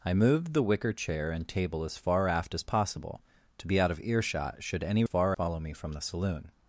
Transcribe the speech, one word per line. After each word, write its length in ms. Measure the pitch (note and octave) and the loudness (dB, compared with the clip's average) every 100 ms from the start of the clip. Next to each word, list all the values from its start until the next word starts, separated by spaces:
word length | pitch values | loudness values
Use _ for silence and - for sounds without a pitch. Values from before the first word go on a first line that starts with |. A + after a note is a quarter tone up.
I 120 | F2+ | 2
moved 400 | F#2 A#2 D#3 E3+ | 4 6 4 2
the 80 | D#3 | 0
wicker 300 | G#2+ G#2 A#2 | 2 2 0
chair 360 | G#2+ - D#2 D2+ | -2 -4 -2 -2
and 180 | E2 E2 | -4 -4
table 360 | G2 F#2 D#2+ | -2 0 -2
as 120 | D#2+ | -4
far 320 | - - F2+ F#2 | -4 2 2 4
aft 280 | E2+ - | 0 -2
as 80 | E2+ | -8
possible, 580 | - A2 G2 - - - _ _ _ - | -2 0 0 -4 -10 -12 _ _ _ -14
to 80 | E2+ | 0
be 120 | F#2+ | 4
out 120 | F2+ | 4
of 100 | D#2 | 2
earshot 640 | - A#2 A2 - - - | 0 0 0 -2 -4 -6
should 200 | - F2+ | -6 -4
any 200 | E2 G#2 | 0 2
far 320 | A#2 F2 F#2 | 2 2 2
follow 280 | F#2 E2+ E2 | 0 -2 -2
me 140 | D#2 | -6
from 200 | D2+ D#2+ | -8 -8
the 80 | D2+ | -8
saloon. 500 | - F2 F#2+ D#2 D#2+ _ | -6 -2 -2 -2 -8 _